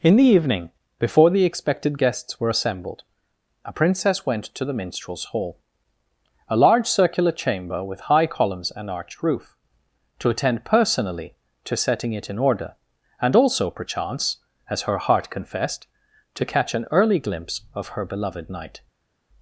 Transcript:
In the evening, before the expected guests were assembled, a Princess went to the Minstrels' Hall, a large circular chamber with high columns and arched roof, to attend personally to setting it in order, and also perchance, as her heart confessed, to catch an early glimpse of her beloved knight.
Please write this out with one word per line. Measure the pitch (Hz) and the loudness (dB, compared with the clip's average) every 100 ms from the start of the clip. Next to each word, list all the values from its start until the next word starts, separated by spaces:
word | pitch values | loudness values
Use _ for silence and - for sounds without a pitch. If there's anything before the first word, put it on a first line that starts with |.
In | 165 | 6
the | 214 | 8
evening, | 269 190 151 95 85 _ _ _ | 8 6 4 -2 -4 _ _ _
before | 117 - 165 | 2 6 6
the | 196 | 6
expected | 180 - - 135 147 143 | 2 0 -4 -2 -2 2
guests | 127 - - - | 0 0 -14 -4
were | 113 | -2
assembled, | 113 117 92 90 - _ _ _ _ _ _ | 0 -2 -4 -10 -12 _ _ _ _ _ _
a | - | -14
Princess | - 165 185 202 185 | 0 2 2 0 0
went | - 110 | -2 -4
to | - - | -6 -6
the | 135 | -4
Minstrels' | 127 92 - - 87 | -4 -6 -10 -10 -10
Hall, | - 113 90 - _ _ _ _ _ _ _ _ _ | -6 -4 -4 -8 _ _ _ _ _ _ _ _ _
a | 113 | 4
large | 147 240 226 | 6 6 2
circular | - 180 - 175 | 2 2 2 0
chamber | 160 - 98 90 90 | 0 -4 -4 -4 -6
with | 98 95 | -6 -10
high | - 151 | 2 2
columns | 160 - 107 92 90 | 2 0 -2 -2 -8
and | 101 104 | -10 -8
arched | 90 - - | -8 -10 -4
roof, | 165 131 - _ _ _ _ _ _ _ | -2 -2 -6 _ _ _ _ _ _ _
to | 123 | -2
attend | 113 131 120 | 0 0 0
personally | - 226 220 - 98 85 80 _ _ _ | 2 2 2 0 -2 -6 -10 _ _ _
to | - 117 | -6 -4
setting | - 117 120 | -2 -2 -2
it | 107 - | -6 -6
in | 101 | -2
order, | 135 113 82 _ _ _ _ _ | 0 0 -6 _ _ _ _ _
and | 123 | 2
also | 202 269 - 90 | 4 4 0 -4
perchance, | - - - 85 135 - - _ _ - | -4 -8 -6 -6 -4 -6 -8 _ _ -8
as | - | -6
her | - 202 | -2 -2
heart | - 110 - | 2 2 2
confessed, | - - 92 117 - - _ _ _ _ | -10 -8 -6 -4 -6 -16 _ _ _ _
to | - - | -6 -2
catch | 143 - | 0 0
an | - 113 | -4 0
early | 160 220 185 | 2 2 2
glimpse | 104 85 85 - - | -2 -6 -8 -12 -10
of | 107 95 | -10 -8
her | - | -8
beloved | 92 101 101 87 82 | -6 -4 -4 -6 -10
knight. | 90 80 - _ _ _ _ _ _ | -12 -12 -16 _ _ _ _ _ _